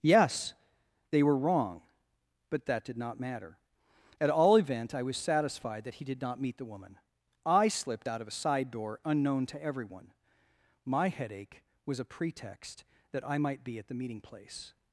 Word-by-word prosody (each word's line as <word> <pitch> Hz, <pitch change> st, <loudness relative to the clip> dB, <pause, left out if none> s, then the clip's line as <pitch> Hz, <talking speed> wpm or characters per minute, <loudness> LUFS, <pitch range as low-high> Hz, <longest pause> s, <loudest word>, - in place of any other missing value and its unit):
"Yes; -, -, +6 dB, 0.6 s
they 150 Hz, -1 st, +6 dB
were 145 Hz, -1 st, +6 dB
wrong, 130 Hz, -, +1 dB, 0.7 s
but -, -, -3 dB
that -, -, -1 dB
did 125 Hz, -, -9 dB
not 120 Hz, -1 st, -6 dB
matter. 125 Hz, -10 st, -8 dB, 0.6 s
At 145 Hz, -1 st, +4 dB
all 165 Hz, +7 st, +8 dB
event, 130 Hz, -, +3 dB
I 125 Hz, -4 st, -2 dB
was 130 Hz, 0 st, -3 dB
satisfied 145 Hz, -9 st, -1 dB
that 125 Hz, -, -10 dB
he 155 Hz, -, -11 dB
did 135 Hz, 0 st, -6 dB
not 125 Hz, 0 st, -5 dB
meet 130 Hz, -3 st, -3 dB
the 130 Hz, -, -9 dB
woman. 100 Hz, -3 st, -16 dB, 0.5 s
I 215 Hz, -, +7 dB
slipped 155 Hz, -, -2 dB
out 115 Hz, 0 st, -3 dB
of 115 Hz, -, -10 dB
a -, -, -15 dB
side 135 Hz, -1 st, 0 dB
door 110 Hz, -2 st, -7 dB
unknown 140 Hz, -3 st, +2 dB
to 145 Hz, +1 st, -10 dB
everyone; 125 Hz, -11 st, -7 dB, 0.7 s
my 135 Hz, +8 st, +2 dB
headache 105 Hz, -, -9 dB, 0.2 s
was 140 Hz, -2 st, -4 dB
a 130 Hz, -, -4 dB
pretext 155 Hz, -, -8 dB, 0.3 s
that -, -, -5 dB
I 145 Hz, -, -1 dB
might 140 Hz, -2 st, -1 dB
be 120 Hz, -3 st, -8 dB
at 105 Hz, -, -15 dB
the 125 Hz, -, -9 dB
meeting 120 Hz, -4 st, -7 dB
place. -, -, -14 dB
130 Hz, 180 wpm, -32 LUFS, 115-145 Hz, 0.7 s, all